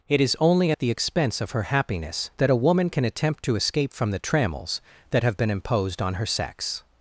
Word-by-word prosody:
It 145 -1 +3
is 135 -3 +3
only 175 +1 +5
at 155 - +1
the 125 -5 0
expense 115 - 0
of - - -5
her - - -2
happiness 95 - -2
that 135 -2 +3
a 135 - +6
woman 175 +8 +3
can 150 -7 0
attempt 155 +6 -2
to 125 - +1
escape 140 +6 0
from 115 -4 -2
the 95 - -3
trammels - - -1 0.3
that 120 - +2
have 120 -4 +1
been 115 -3 +1
imposed 95 -2 -2
on 95 0 -2
her 110 +4 -3
sex." - - -3
125 Hz, 225 wpm, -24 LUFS, 105-150 Hz, 0.3 s, a